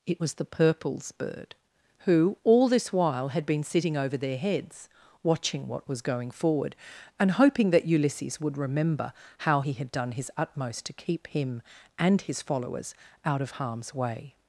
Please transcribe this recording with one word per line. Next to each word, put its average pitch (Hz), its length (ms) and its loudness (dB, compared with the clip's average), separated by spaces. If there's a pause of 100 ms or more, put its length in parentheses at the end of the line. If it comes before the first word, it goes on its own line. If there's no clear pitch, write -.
It 170 160 -2
was 160 160 -4
the - 100 -6
purples - 640 0
bird, - 440 -10 (460)
who, 175 420 4
all 240 260 6
this 240 240 2
while, 143 360 0
had 147 160 -2
been 151 180 0
sitting 160 340 0
over 135 200 -2
their 131 200 -4
heads, 165 520 -4 (340)
watching 156 440 -2
what 120 220 -8
was 127 120 -4
going 123 300 -4
forward, 151 440 0 (440)
and 190 140 4
hoping 240 380 6
that 165 140 4
Ulysses 147 540 0
would 147 180 -4
remember 143 560 -2 (260)
how 147 220 2
he 139 140 -2
had 131 180 -8
done 123 220 -6
his 123 240 -8
utmost 139 500 -6
to - 60 -10
keep - 360 -6
him 131 340 -4 (360)
and 185 240 4
his - 200 -6
followers 120 540 -6 (300)
out 139 160 0
of 135 100 -6
harm's 117 440 -8
way. 127 400 -6 (140)